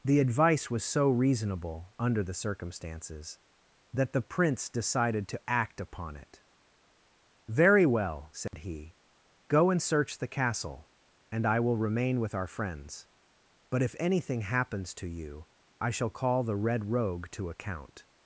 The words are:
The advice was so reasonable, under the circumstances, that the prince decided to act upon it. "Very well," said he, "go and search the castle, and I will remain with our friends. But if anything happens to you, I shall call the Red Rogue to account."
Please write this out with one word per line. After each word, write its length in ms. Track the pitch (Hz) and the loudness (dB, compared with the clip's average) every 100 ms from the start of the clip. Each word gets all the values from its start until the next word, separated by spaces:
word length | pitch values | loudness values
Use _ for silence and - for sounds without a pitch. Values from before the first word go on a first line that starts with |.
The 160 | 131 143 | 4 4
advice 520 | 131 117 165 151 - | 4 4 4 4 0
was 120 | 117 | -4
so 260 | - 147 139 | 0 2 4
reasonable, 840 | 123 131 123 107 92 82 80 90 - | 4 4 4 0 -2 -4 -8 -12 -4
under 240 | 117 110 | 0 2
the 100 | 92 | 0
circumstances, 1040 | 90 107 101 87 - 82 80 - 78 76 - _ _ _ _ _ | -4 -4 -4 -8 -8 -10 -10 -10 -12 -12 -16 _ _ _ _ _
that 200 | - 131 | -2 0
the 80 | 135 | 0
prince 460 | - - 170 127 - | -2 2 2 2 -4
decided 600 | 117 - 131 117 110 98 | -4 -2 2 2 0 -4
to 140 | - - | -8 -2
act 320 | 120 110 - | 0 0 -6
upon 360 | 92 - 82 | -12 -8 -10
it. 260 | 71 - - _ _ _ _ _ _ _ _ _ _ - | -10 -16 -20 _ _ _ _ _ _ _ _ _ _ -4
"Very 380 | 113 175 202 | 4 6 8
well," 440 | 165 117 95 73 76 | 6 4 0 -4 -12
said 280 | - - - | -10 -10 -8
he, 360 | 87 78 78 _ _ _ _ _ _ | -10 -10 -12 _ _ _ _ _ _
"go 220 | 147 180 | 4 4
and 100 | 180 | 2
search 380 | - 151 143 - | 2 0 0 -4
the 100 | 127 | -6
castle, 640 | - 127 110 80 67 - _ _ _ _ | 0 0 0 -6 -10 -16 _ _ _ _
and 140 | 113 | 0
I 140 | 113 113 | 2 4
will 180 | 120 117 | 2 2
remain 420 | 110 110 127 127 | 2 2 2 0
with 140 | 110 | 0
our 140 | 98 92 | -2 -4
friends. 600 | - 101 78 71 - - _ _ _ _ _ _ | -4 -4 -4 -10 -16 -18 _ _ _ _ _ _
But 140 | 127 | 0
if 120 | 127 - | 0 0
anything 420 | 175 190 - 123 | 0 0 0 -4
happens 540 | 98 127 127 101 90 | 0 -2 0 -4 -6
to 120 | - 90 | -8 -8
you, 380 | 85 76 73 - _ _ _ | -8 -8 -10 -16 _ _ _
I 120 | 117 | -4
shall 180 | - 117 | -2 -4
call 340 | - 127 127 | -2 0 0
the 140 | 117 101 | 0 0
Red 280 | 110 120 | 0 0
Rogue 420 | 104 123 107 87 87 | 0 0 0 -2 -8
to 200 | - 90 | -8 -8
account." 540 | 82 - 82 65 - - _ | -8 -8 -8 -10 -20 -20 _